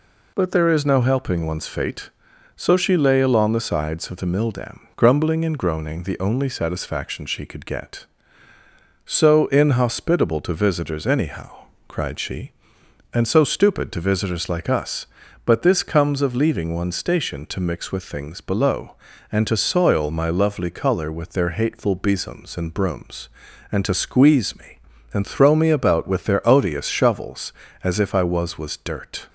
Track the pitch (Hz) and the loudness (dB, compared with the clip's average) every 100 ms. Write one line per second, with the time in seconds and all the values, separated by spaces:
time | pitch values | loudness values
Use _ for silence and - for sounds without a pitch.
0 | _ _ _ - 180 180 170 156 143 135 | _ _ _ -4 0 2 4 2 4 4
1 | 123 135 - 87 80 78 - - 69 - | 4 0 0 -2 0 -4 -6 -4 -4 -6
2 | - _ _ _ _ - - 180 - 180 | -16 _ _ _ _ -6 2 2 2 2
3 | 139 135 131 117 107 113 - 80 78 82 | 4 4 4 4 2 0 -2 -2 -2 -6
4 | - 90 90 92 117 - - - _ - | -8 -6 -2 0 -2 -6 -12 -16 _ 4
5 | 117 143 156 160 165 151 90 80 78 80 | 4 4 0 0 -2 0 0 0 -4 -6
6 | 90 - 95 123 139 - 82 90 - 71 | -4 -2 0 0 -2 -2 -4 -4 -6 -6
7 | 69 - 76 - 92 78 - 71 - - | -6 -10 -8 -8 -8 -12 -8 -10 -8 -18
8 | - _ _ _ - - _ _ _ _ | -20 _ _ _ -20 -20 _ _ _ _
9 | - - 156 156 151 139 151 127 120 - | -10 2 6 6 4 4 4 4 0 -2
10 | - 165 85 78 - 82 101 87 80 78 | -2 0 2 -2 -4 0 0 0 -4 -4
11 | 104 143 80 - - - - _ _ - | -2 -2 -2 -8 -16 -20 -20 _ _ -6
12 | 73 73 - 69 123 _ _ _ _ _ | -6 -6 -8 -8 -10 _ _ _ _ _
13 | _ 120 117 160 143 - 202 - 71 - | _ -2 2 4 2 2 2 2 -6 -4
14 | 90 95 95 87 - 85 - 123 - - | -2 0 -2 -4 -4 -4 -2 -2 -4 -12
15 | - _ - - - 113 175 190 - 156 | -14 _ -20 -8 0 4 4 2 2 2
16 | 147 139 139 120 151 117 82 82 90 - | 2 0 -2 2 0 0 -2 -2 -2 -4
17 | - 175 - 71 76 - 87 85 - 92 | -2 -2 -2 -8 -8 -4 -2 -4 -6 -8
18 | - 71 73 - - 101 135 67 113 - | -6 -8 -8 -12 -4 0 0 -2 -8 -20
19 | - - - 107 110 110 - 180 175 85 | -20 -20 -4 -2 0 0 0 2 4 2
20 | 76 80 82 87 101 101 87 - 139 101 | 0 -2 -2 0 0 0 -6 -2 -2 0
21 | 78 80 82 98 87 85 113 - 104 92 | -4 -6 -6 -2 -2 0 -2 -2 -2 0
22 | 101 98 - - - - 82 90 95 64 | 0 -2 -4 -12 -12 -6 -6 -2 -2 -2
23 | 50 - - - - - - 101 98 90 | -10 -18 -18 -20 -20 -20 -4 -2 0 -2
24 | - 123 143 147 98 - - - - - | 0 6 6 6 0 -10 -20 -20 -20 -20
25 | - 104 98 - 139 156 160 151 120 82 | -6 -4 -4 4 6 6 2 2 2 2
26 | - 95 - 98 117 139 101 71 - - | 0 -2 0 0 4 4 4 -4 -6 0
27 | 123 107 - 65 - - - - 92 92 | 0 0 -10 -12 -14 -16 -20 -6 -2 0
28 | 101 95 90 87 85 - 76 - - 73 | 0 2 2 0 -2 -6 -10 -8 -8 -8
29 | - - - | -10 -16 -16